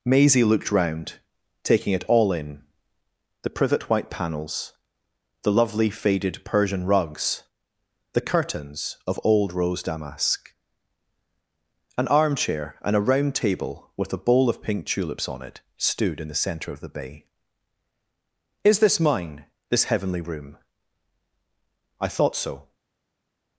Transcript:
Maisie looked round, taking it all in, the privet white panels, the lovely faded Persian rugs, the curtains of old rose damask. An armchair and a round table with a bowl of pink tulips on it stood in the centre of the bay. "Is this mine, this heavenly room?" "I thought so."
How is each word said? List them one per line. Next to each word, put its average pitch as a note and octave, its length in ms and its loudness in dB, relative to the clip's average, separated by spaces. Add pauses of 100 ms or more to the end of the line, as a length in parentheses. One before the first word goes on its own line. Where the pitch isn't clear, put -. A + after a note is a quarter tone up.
Maisie C3 400 6
looked G#2+ 280 2
round, E2 480 0 (440)
taking G#2+ 300 2
it F#2 120 -2
all A2+ 280 4
in, D2 300 -6 (800)
the - 80 -4
privet - 360 0
white G#2+ 220 0
panels, D#2 640 -6 (680)
the G#2 80 2
lovely A2 400 2
faded G2 520 -2
Persian G2 420 0
rugs, F2+ 580 -2 (720)
the B2 80 2
curtains D2 840 -6
of F#2 180 -4
old G#2 300 2
rose F2+ 300 -2
damask. D#2 720 -6 (1400)
An C3 80 0
armchair C3+ 760 2
and G#2 140 0
a G#2 60 0
round C3+ 340 2
table D2+ 600 -2
with - 160 -4
a F2+ 120 -6
bowl B2+ 260 4
of - 140 -4
pink G#2 240 -4
tulips - 420 -4
on C2 140 -10
it - 180 -16 (160)
stood F2 420 -2
in D#2 100 -8
the D2+ 120 -4
centre E2 300 -4
of C#2+ 80 -10
the E2 100 -12
bay. D2 380 -12 (1400)
"Is G#3 160 6
this G#3+ 200 4
mine, F2+ 460 -2 (240)
this A#2+ 140 2
heavenly F#2 380 0
room?" D2+ 360 -8 (1400)
"I G2 80 -2
thought C#3+ 280 0
so." C#2 340 -8 (880)